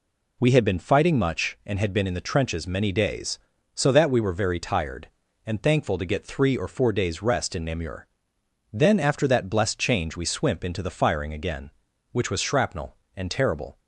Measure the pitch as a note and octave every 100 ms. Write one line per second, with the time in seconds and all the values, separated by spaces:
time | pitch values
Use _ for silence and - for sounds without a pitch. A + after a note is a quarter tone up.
0 | _ _ _ _ B2 C3 G#2 F2+ - C#3
1 | E3 C#3+ E2+ D#2+ - - - G2+ G#2 G2
2 | F#2+ F2+ - D3 B2+ E2+ E2 F#2 G#2 F#2+
3 | G2 A#1+ - - _ _ _ - C#3+ C3
4 | D#3+ B2 G#2 F2 F#2+ F2 - F#2+ D2 B1+
5 | - _ _ _ - G#2+ D3+ D#3 - F#2
6 | F#2 G2+ - - C#3 B2+ F#2 - B2 G#2
7 | F2+ E2 G#2+ F#2 - F#2 D#2+ E2 D#2+ A1+
8 | - _ _ _ _ _ _ G#2+ E3 G#3+
9 | C#3+ - C#3+ A#2+ F#2 G#2+ A2 - - A2+
10 | D#2+ E2+ E2 - D3+ F2+ F2+ F2 F2+ -
11 | A#2+ D#2+ D2+ D#2 F2 D2 C#2 _ _ _
12 | _ B2 - F#2+ - C#3+ A2 D#2+ C#2 _
13 | _ - F#2 - A2 D2+ B1+ -